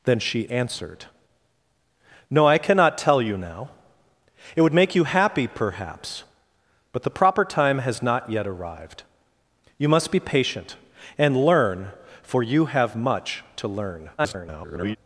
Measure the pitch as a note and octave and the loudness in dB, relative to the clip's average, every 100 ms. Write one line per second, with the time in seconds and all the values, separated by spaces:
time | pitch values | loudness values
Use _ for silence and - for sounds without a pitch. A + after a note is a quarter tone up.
0 | - A#2 - A#2 G#2+ B2 B2 - E2 E2 | 2 2 0 -4 -4 -4 -4 -8 -12 -14
1 | - _ _ _ _ _ _ _ _ _ | -20 _ _ _ _ _ _ _ _ _
2 | _ - _ C#3+ D3 D#3 - F#3+ E3 - | _ -20 _ 4 6 4 4 4 4 2
3 | - C#3+ A2+ G2 F2 E2+ C3+ - _ _ | 2 2 2 -4 -8 -12 -14 -16 _ _
4 | _ _ _ _ - - D#3+ D#3+ F#3+ F#3 | _ _ _ _ -8 2 4 6 4 2
5 | D3 F#3 G#3 D#3 A#2+ - G#2 F2+ F2 - | 2 2 2 0 -4 -4 -6 -4 -12 -12
6 | - - - _ _ _ _ _ _ B2+ | -14 -14 -18 _ _ _ _ _ _ -6
7 | C#3 - F#3+ F#3+ F#3 - C#3 C3+ B2 A2+ | -6 4 4 4 0 2 2 2 -2 -2
8 | B2 A#2+ - A2 G2 F2+ E2+ D#2+ D#2+ - | -2 -2 -2 -4 -4 -8 -10 -12 -18 -20
9 | - _ _ _ _ _ _ _ D3 D#3+ | -20 _ _ _ _ _ _ _ 2 2
10 | - F#3+ - C#3 B2 G#2 - - _ - | 2 -2 0 0 0 -6 -14 -20 _ -20
11 | - - D3 C3 D3 E3+ A2 F#2 F#2+ - | -14 0 2 4 4 4 2 -2 -10 -16
12 | - - - B2+ A2+ D3 D3+ C3+ A#2+ A2 | -20 -20 -4 -2 2 0 2 0 0 0
13 | B2 G#2 - - - - A2 G2+ G2+ E2+ | -2 -2 -6 -12 -14 -10 -6 -6 -6 -10
14 | D#2 - D3+ G2 E2+ D2+ - D2+ G2+ G#2+ | -14 -6 -6 -6 -12 -14 -12 -8 -6 -6